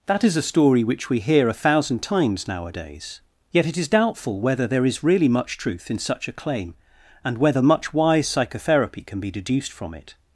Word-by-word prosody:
That 200 +2 0
is 220 -7 +4
a 155 - +1
story 140 -5 +4
which 120 +3 -3
we 125 -3 +1
hear 140 +3 +3
a 115 - 0
thousand 150 -5 +1
times 165 - -1
nowadays. 85 -5 -10 0.3
Yet 170 -2 +3
it 165 +1 -5
is 175 -3 -2
doubtful 215 - 0
whether 130 +2 0
there 130 0 0
is 130 0 -1
really 180 +5 +4
much 125 +1 -1
truth - - -7
in - - -4
such - - -4
a - - -10
claim 85 -3 -6 0.5
and 125 -3 -4
whether 145 -1 +3
much 150 +4 +3
wise 160 -1 +3
psychotherapy - - 0
can 100 - -10
be 100 +1 -7
deduced 105 +7 -4
from - - -12
it. - - -19
130 Hz, 205 wpm, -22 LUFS, 110-160 Hz, 0.5 s, is